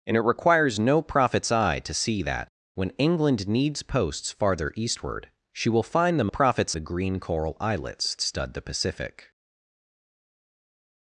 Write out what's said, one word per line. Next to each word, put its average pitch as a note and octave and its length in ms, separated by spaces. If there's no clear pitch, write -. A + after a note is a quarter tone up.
And G#2+ 120
it A2+ 40
requires C3 580
no C3+ 220
prophet's B2+ 500
eye G2+ 280
to - 140
see G#2 300
that, B1+ 240
when F#2 220
England D3 500
needs C3+ 360
posts - 480
farther F2 440
eastward, C2+ 540
she - 160
will A2 140
find E3+ 360
them G#2 100
prophet's A2+ 500
the D#2+ 60
green F2+ 400
coral D#2+ 400
islets E2+ 600
stud - 340
the - 80
Pacific. - 680